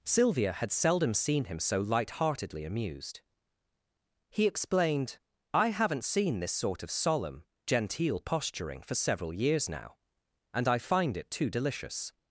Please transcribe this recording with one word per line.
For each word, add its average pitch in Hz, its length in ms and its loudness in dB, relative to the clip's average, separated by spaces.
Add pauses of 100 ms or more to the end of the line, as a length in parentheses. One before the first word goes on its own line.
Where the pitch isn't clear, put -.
Sylvia 143 500 4
had 110 180 -4
seldom 165 420 2
seen 147 320 0
him 87 140 -6
so - 200 0
light 110 320 0
heartedly 101 540 -2
amused. 85 560 -6 (1080)
He 208 180 2
explained: 160 720 0 (340)
"I 208 160 4
haven't 190 360 0
seen 180 340 0
this 87 120 -2
sort 98 320 -2
of - 80 -8
solemn, 87 520 -2 (240)
genteel 120 520 0
posturing 80 640 -4
for - 140 -6
several 87 380 0
years 139 360 0
now, 71 280 -8 (560)
and 123 140 2
I 120 100 4
find 165 400 0
it 78 120 -8
too 135 200 -2
delicious! - 640 -4 (160)